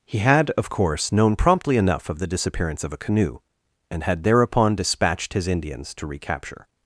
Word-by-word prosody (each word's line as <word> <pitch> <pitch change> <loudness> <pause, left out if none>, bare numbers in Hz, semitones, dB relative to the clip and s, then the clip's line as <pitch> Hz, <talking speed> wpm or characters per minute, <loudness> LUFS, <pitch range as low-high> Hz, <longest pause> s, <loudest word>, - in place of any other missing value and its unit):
He - - -6
had, 140 +8 +5
of - - -3
course, 90 -4 -1
known 105 +1 +4
promptly 170 - +3
enough 95 - 0
of 75 - -6
the 95 - -4
disappearance 85 -3 -4
of 80 -2 -7
a - - -9
canoe, 105 +3 -1 0.5
and 80 -2 -7
had 85 -2 -2
thereupon 115 -1 +4
dispatched 95 -3 -1
his 95 -3 -3
Indians 85 -5 -5
to 80 - -10
recapture. 70 -1 -9
95 Hz, 185 wpm, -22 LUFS, 80-110 Hz, 0.5 s, had